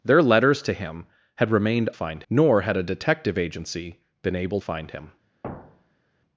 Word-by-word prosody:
Their - - +6
letters 130 +5 +5
to - - -1
him 85 -4 -10 0.3
had - - 0
remained 110 +1 +2
find 80 -2 -9
nor 150 -9 +5
had 110 +1 -1
a 95 - 0
detective 150 - -2
agency 85 0 -6 0.2
been 95 -1 -2
able 95 +3 -3
find 80 -5 -8
him. - - -15
95 Hz, 150 wpm, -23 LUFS, 85-110 Hz, 0.3 s, Their